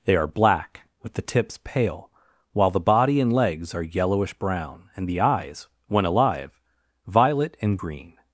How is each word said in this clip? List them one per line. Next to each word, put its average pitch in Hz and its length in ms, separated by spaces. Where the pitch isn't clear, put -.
They 98 100
are 78 120
black, 98 560
with 113 100
the - 80
tips - 420
pale, 101 460
while 95 180
the 92 100
body 120 400
and 120 140
legs 85 400
are 85 80
yellowish 92 520
brown, 85 640
and 92 140
the 90 100
eyes 90 460
(when 101 180
alive) 87 540
violet 139 540
and 101 180
green. 76 380